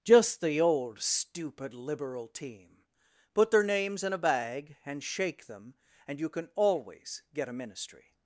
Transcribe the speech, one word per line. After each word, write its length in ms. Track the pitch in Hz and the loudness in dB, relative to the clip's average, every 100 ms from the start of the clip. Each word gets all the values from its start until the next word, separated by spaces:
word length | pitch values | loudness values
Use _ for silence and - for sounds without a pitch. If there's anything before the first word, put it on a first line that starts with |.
"Just 380 | - 233 214 - | 10 8 8 -2
the 180 | 165 151 | -2 2
old 400 | 170 151 123 107 | 4 2 -2 -6
stupid 720 | - - - 175 156 - 135 | -4 -4 -6 -10 -10 -10 -12
Liberal 540 | 120 131 143 135 127 113 | -10 -8 -6 -6 -8 -12
team. 580 | - 143 104 87 _ _ _ _ _ _ | -12 -14 -14 -20 _ _ _ _ _ _
Put 180 | - 220 | 2 4
their 120 | 214 | 4
names 400 | 208 202 196 202 | 4 0 -2 -4
in 100 | 196 | -6
a 40 | 185 | 0
bag 580 | 165 131 117 131 151 147 | 0 0 -2 -8 -12 -16
and 180 | 143 143 | -12 -10
shake 420 | - - 190 - | -8 -4 -4 -6
them, 300 | - 104 110 _ _ _ - | -18 -18 -18 _ _ _ -12
and 120 | 143 | -8
you 80 | 156 | -6
can 220 | 170 165 | -8 -8
always 680 | - 208 170 101 80 - - _ | 2 2 2 -4 -18 -16 -16 _
get 140 | 147 127 | -8 -6
a 60 | |
ministry. 640 | 123 120 95 - 65 _ _ | -8 -10 -12 -16 -16 _ _